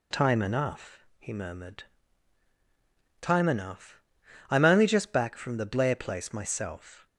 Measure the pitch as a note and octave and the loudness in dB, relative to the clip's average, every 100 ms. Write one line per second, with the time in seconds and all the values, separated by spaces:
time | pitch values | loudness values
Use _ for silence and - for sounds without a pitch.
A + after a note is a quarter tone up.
0 | _ - C#3 A#2 G2 A#2+ C#3+ - - - | _ 0 2 2 0 -2 -4 -8 -18 -20
1 | _ _ - G#2+ F2+ F2+ F2+ G#2 - _ | _ _ -12 -8 -8 -10 -14 -18 -20 _
2 | _ _ _ _ _ _ _ _ _ _ | _ _ _ _ _ _ _ _ _ _
3 | _ _ - F3 E3+ A#2 F#2+ F#2+ - - | _ _ 0 2 2 0 -6 -14 -18 -20
4 | _ _ _ - - C#3 D#3 F#3+ G#3+ G#3 | _ _ _ -20 -2 4 6 6 4 2
5 | - C3 A#2 - - A2+ G#2 B2 C3 A#2+ | 0 -2 -2 -8 -8 -6 -2 0 0 0
6 | - F#2 - A2 G2+ - F#2 D#2 - - | -6 -8 -8 -8 -8 -6 -8 -10 -18 -20
7 | _ | _